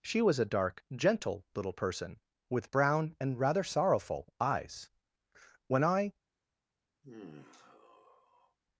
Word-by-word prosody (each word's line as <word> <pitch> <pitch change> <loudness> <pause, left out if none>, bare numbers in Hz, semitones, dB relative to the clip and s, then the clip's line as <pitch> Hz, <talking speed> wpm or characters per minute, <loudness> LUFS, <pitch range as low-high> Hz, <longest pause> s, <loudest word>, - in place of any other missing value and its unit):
She 225 - 0
was 200 - +4
a 115 -3 +1
dark, 95 -3 -1
gentle 150 - +1
little 95 -2 -4
person, - - -5 0.3
with 125 -2 -3
brown, 150 +4 +3
and 130 -1 -2
rather 135 +9 +2
sorrowful, - - 0
eyes. - - -2 0.8
When 130 +3 +3
I 195 +4 +2
135 Hz, 100 wpm, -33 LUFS, 115-180 Hz, 0.8 s, was